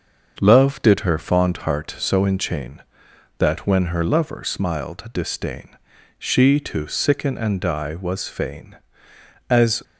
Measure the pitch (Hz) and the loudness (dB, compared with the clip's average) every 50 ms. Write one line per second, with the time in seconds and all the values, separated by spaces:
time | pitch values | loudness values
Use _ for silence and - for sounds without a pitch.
0 | _ _ _ _ _ _ _ - 98 98 113 131 135 139 - - - 110 101 - | _ _ _ _ _ _ _ 2 6 8 8 8 6 4 0 2 4 4 4 4
1 | - 92 82 76 - - 92 90 90 90 87 - - 80 73 73 76 - - - | 2 -2 -2 -2 0 0 2 2 2 2 -2 -4 -4 -4 -4 -4 -6 -10 -12 -8
2 | - - - 95 98 98 95 95 - - 92 76 65 58 71 - - _ _ _ | -4 -2 0 0 2 0 0 -2 -2 -4 -4 -6 -6 -10 -14 -18 -20 _ _ _
3 | _ _ - _ _ _ _ _ 85 78 78 - - 104 98 95 90 85 87 85 | _ _ -20 _ _ _ _ _ 0 0 0 0 0 0 2 2 2 0 0 -2
4 | 82 85 135 170 160 - - - - - - - 98 90 82 76 67 71 85 - | 0 2 0 0 0 -2 -8 -8 -8 -8 -4 -4 -4 -4 -2 -4 -6 -8 -10 -12
5 | - 117 - 90 - - - - - 78 64 67 - - - _ _ _ _ - | -14 -8 -6 -4 -4 -4 -6 -6 -6 -6 -6 -8 -14 -20 -20 _ _ _ _ -20
6 | - _ _ _ - - - - 127 135 143 147 - - - 78 76 - - - | -20 _ _ _ -8 -2 2 4 4 4 4 2 -2 -4 -6 -6 -6 -4 -6 -2
7 | - - 143 - - 139 123 - 113 107 101 90 - 90 76 76 76 73 82 87 | 0 0 0 0 -2 -6 -4 -2 -2 -2 -2 -2 -2 -4 -4 -4 -6 -6 -8 -6
8 | 95 87 92 95 - - - - 78 67 71 78 - - - - _ _ _ _ | -4 -4 -4 -4 -6 -10 -6 -6 -6 -6 -6 -12 -16 -20 -20 -20 _ _ _ _
9 | _ - - - - - _ _ _ _ 123 120 120 113 107 - - _ _ | _ -20 -20 -20 -20 -20 _ _ _ _ 4 4 4 4 2 -4 -8 _ _